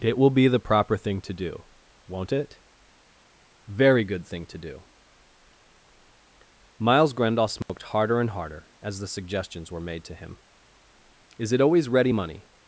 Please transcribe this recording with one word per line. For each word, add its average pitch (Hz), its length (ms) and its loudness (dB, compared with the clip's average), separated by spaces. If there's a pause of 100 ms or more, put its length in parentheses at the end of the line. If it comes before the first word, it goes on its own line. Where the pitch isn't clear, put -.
"It 113 160 0
will 135 140 6
be 131 160 6
the 123 120 4
proper 107 380 2
thing 98 240 -4
to - 120 -10
do; 87 320 -8 (420)
won't 92 260 -6
it?" 139 260 -4 (1080)
"Very 120 360 4
good 95 220 -6
thing 85 220 -10
to - 100 -16
do!" 78 260 -14 (2000)
Miles 131 340 4
Grendall 113 360 0
smoked - 340 -10
harder 107 360 0
and 120 120 0
harder 80 400 -12 (100)
as 101 160 -10
the 98 100 -10
suggestions 92 640 -8
were 87 80 -8
made 85 260 -8
to 87 100 -14
him. 85 240 -18 (960)
"Is 113 160 -2
it 123 80 2
always 156 260 4
ready 123 240 2
money?" 98 360 -2 (220)